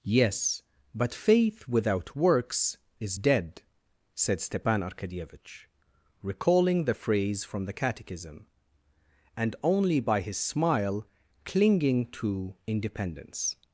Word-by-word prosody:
"Yes, 115 0 +2 0.3
but 120 +1 -1
faith 220 -2 +3
without 110 -6 0
works 145 -6 +2 0.2
is 100 -2 -4
dead," 100 - +1 0.5
said - - +1
Stepan 110 -2 0
Arkadyevitch, 90 -2 -10 0.6
recalling 175 - +3
the 120 -3 +1
phrase 105 -2 -1
from 100 -2 -6
the 100 - -7
catechism, 90 - -6 0.9
and 115 -1 -2
only 180 -2 +3
by 110 -4 +1
his 100 0 -5
smile 105 -10 0 0.4
clinging 175 - +3
to 95 -4 -5
independence. 105 -7 -4
110 Hz, 105 wpm, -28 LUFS, 100-145 Hz, 0.9 s, faith